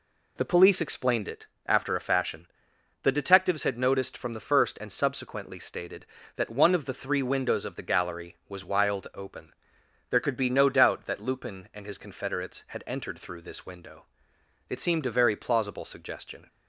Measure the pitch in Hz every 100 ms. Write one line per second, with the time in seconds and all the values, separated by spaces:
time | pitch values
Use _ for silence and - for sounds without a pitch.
0 | _ _ _ - 127 175 196 190 156 -
1 | 127 120 90 - - _ - 107 - 92
2 | - 90 - 85 85 _ _ _ _ _
3 | 135 131 - 185 - 160 143 120 127 135
4 | 127 - 120 113 - 143 120 - 104 -
5 | 139 - 113 107 - 95 - 92 87 85
6 | - - - - 113 117 165 180 135 127
7 | 131 143 127 135 123 110 101 90 92 95
8 | 87 85 85 _ _ 98 95 98 101 101
9 | - 98 98 - 80 _ _ _ _ _
10 | _ 131 147 123 127 131 139 135 123 95
11 | - 98 110 131 120 95 95 104 101 98
12 | 104 - 101 95 92 - - 110 - 131
13 | 98 85 - 87 85 82 - 90 85 78
14 | _ _ _ _ _ _ _ 127 170 165
15 | 131 117 120 104 - 117 101 92 82 87
16 | 82 78 - 76 90 _